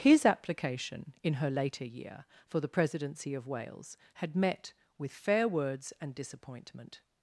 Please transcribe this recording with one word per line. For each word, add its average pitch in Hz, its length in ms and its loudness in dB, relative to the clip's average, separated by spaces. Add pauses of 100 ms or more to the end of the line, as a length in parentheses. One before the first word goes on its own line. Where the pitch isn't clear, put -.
His 294 240 8
application, - 960 0
in 156 140 2
her 139 160 0
later 139 340 -2
year, 113 400 -14 (220)
for 165 120 0
the 151 80 -2
presidency 147 680 0
of 123 100 -8
Wales - 520 -8 (160)
had 160 200 -6
met 185 380 0 (260)
with 143 140 -6
fair 214 340 2
words 139 540 -2
and 139 160 -8
disappointment. - 880 -14 (220)